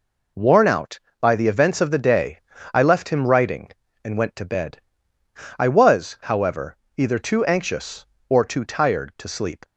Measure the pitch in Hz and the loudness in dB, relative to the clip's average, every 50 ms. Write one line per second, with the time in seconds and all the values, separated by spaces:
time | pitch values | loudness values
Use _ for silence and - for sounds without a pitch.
0 | _ _ _ _ _ _ _ 95 101 123 160 208 220 185 110 80 - _ - - | _ _ _ _ _ _ _ -2 2 4 4 4 4 2 0 -2 -4 _ -18 -20
1 | _ _ _ _ - 117 117 107 113 110 101 107 143 175 - - 180 147 151 147 | _ _ _ _ 0 0 2 2 0 0 2 2 0 0 2 -2 -2 -2 -2 0
2 | 120 127 120 95 71 65 80 _ _ _ _ - - - - 123 131 156 180 175 | 2 2 2 2 0 -4 -10 _ _ _ _ -20 -16 -4 0 2 4 4 2 0
3 | - - 160 147 135 123 127 127 127 101 82 - - _ - _ _ _ _ _ | 0 -4 -4 -2 2 2 2 2 2 0 -6 -10 -12 _ -20 _ _ _ _ _
4 | _ 110 107 107 113 - _ - 101 90 98 92 82 73 - _ _ _ _ _ | _ -8 -4 -4 -4 -4 _ -12 -10 -6 -6 -6 -6 -8 -12 _ _ _ _ _
5 | _ _ _ _ _ _ _ - - - - - 127 127 135 196 262 247 131 92 | _ _ _ _ _ _ _ -20 -20 -20 -6 -2 -2 2 4 6 6 6 6 4
6 | 80 - - _ - - 117 101 101 92 80 76 69 80 - _ _ _ _ - | 0 -12 -20 _ -6 -4 -2 0 0 -2 -2 -6 -12 -12 -14 _ _ _ _ -4
7 | 139 113 123 113 - - 214 220 220 - 175 185 170 - - 73 - - - - | -2 -2 -2 -6 -4 -4 -2 -2 0 0 -2 -2 -4 -6 -8 -8 -10 -14 -18 -20
8 | _ _ _ _ _ _ 135 123 117 - - 139 117 - - - 151 139 98 76 | _ _ _ _ _ _ 2 2 2 0 -4 -6 -6 -6 -4 -2 0 0 0 -2
9 | 69 67 _ - - - - - 107 90 80 _ - _ _ | -6 -10 _ -16 -16 -14 -8 -6 -6 -6 -6 _ -20 _ _